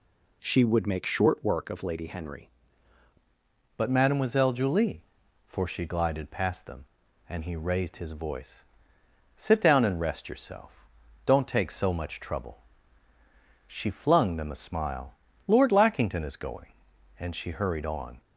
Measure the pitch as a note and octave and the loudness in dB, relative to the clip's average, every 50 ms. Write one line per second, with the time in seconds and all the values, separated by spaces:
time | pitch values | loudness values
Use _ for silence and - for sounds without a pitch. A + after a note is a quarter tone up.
0 | _ _ _ _ _ _ _ _ - - - C3+ B2 A2+ A2 A#2 F#2 G2+ F#2+ F#2 | _ _ _ _ _ _ _ _ -6 2 4 4 4 6 4 2 2 0 -2 -2
1 | - - - - G#2 A2+ - - - G#2+ F2+ D#2+ - - G2 - - F2+ E2 E2 | -2 -6 0 4 4 4 4 2 0 -2 -2 -2 -2 -6 -8 -6 -4 -6 -4 -6
2 | E2 D#2+ - F#2 E2 D2 C#2+ - - _ _ _ _ _ _ _ _ _ _ _ | -6 -8 -8 -10 -8 -10 -12 -14 -16 _ _ _ _ _ _ _ _ _ _ _
3 | _ _ _ _ _ _ _ _ _ _ _ _ _ _ _ - A2+ A#2+ B2+ C3 | _ _ _ _ _ _ _ _ _ _ _ _ _ _ _ -4 0 2 4 4
4 | C3 C3+ C#3+ C#3 C3 B2 A#2 C#3 C3+ C3 B2 A#2+ C3 C3+ D3 G3 A#3 G3 - E2 | 4 4 4 2 0 0 2 4 4 4 2 0 0 2 2 2 0 0 -2 -10
5 | _ _ _ _ _ _ _ _ _ _ - - F#2 F2 - - F2+ D#2+ F2 E2+ | _ _ _ _ _ _ _ _ _ _ -2 -2 -2 -2 -2 -6 -6 -2 0 0
6 | E2 E2 D#2 D#2 D2+ - - - F#2+ F#2 F2+ - - - B1+ C2+ C#2 _ _ _ | 0 0 0 -4 -8 -10 -4 -2 -2 -2 -2 -6 -12 -14 -14 -14 -16 _ _ _
7 | _ _ _ _ _ - F2 E2 D#2 E2+ E2+ D#2+ D#2 F2+ F2+ F#2 F#2 E2 - - | _ _ _ _ _ -8 -8 -6 -4 -4 -6 -4 -2 0 0 0 0 -4 -6 -10
8 | F2 D#2 D#2+ D2+ D#2+ D#2 C#2 B1+ B1+ - - - _ _ _ _ _ _ _ _ | -10 -10 -8 -8 -6 -6 -6 -6 -10 -14 -20 -20 _ _ _ _ _ _ _ _
9 | _ _ _ _ _ _ _ - - - A3 G#3+ - E3 D3 C3+ A#2+ G#2 F#2 E2 | _ _ _ _ _ _ _ -18 4 4 4 6 6 4 6 6 4 2 0 0
10 | E2 D#2+ D2 - - - - - - - - G1+ - - - - - _ _ - | -2 -2 -4 -4 -10 -12 -12 -12 -10 -12 -14 -14 -16 -20 -20 -20 -20 _ _ -20
11 | - - - - _ - C3 C#3 C3 - - A#2 F#2 - - - G2+ F#2+ F2 E2 | -20 -20 -20 -6 _ 4 4 4 4 2 2 0 0 0 -2 -2 0 0 0 0
12 | D#2 - - - - - D#2+ C2+ A#1 A#1 - - _ _ _ _ _ _ _ _ | -4 -8 -10 -14 -8 -6 -6 -6 -6 -10 -16 -18 _ _ _ _ _ _ _ _
13 | _ _ _ _ _ _ _ _ _ _ _ _ _ _ - - - A2 - - | _ _ _ _ _ _ _ _ _ _ _ _ _ _ -14 -4 -4 -4 -6 -2
14 | - C#3+ E3 E3+ B2 F#2+ E2 D#2+ D#2 D2+ C#2 - - - - D#2+ D#2 C#2+ C2+ C2 | 2 4 4 6 4 2 0 -2 -4 -6 -8 -10 -10 -6 -4 -4 -4 -4 -4 -6
15 | C2 C2 - _ _ _ _ _ _ - G3+ B3 C#4 B3 G3+ G3 G#3+ A3+ G#3+ - | -10 -14 -18 _ _ _ _ _ _ 4 4 6 6 6 6 6 4 4 4 0
16 | A#2+ F#2+ - F2 D#2 D2 - - - C2+ A#1 - - - _ _ _ _ _ _ | 0 0 0 -2 -4 -4 -6 -6 -8 -8 -8 -10 -16 -20 _ _ _ _ _ _
17 | _ _ - - F2 F2 E2 - - F2+ D#2+ E2 G2+ F#2 E2+ D#2 D2+ D#2 D#2 D2 | _ _ -14 -8 -8 -8 -8 -6 -8 -8 -4 -2 -2 0 0 -2 -4 -4 -6 -6
18 | B1+ B1 B1 - _ _ _ | -8 -10 -14 -18 _ _ _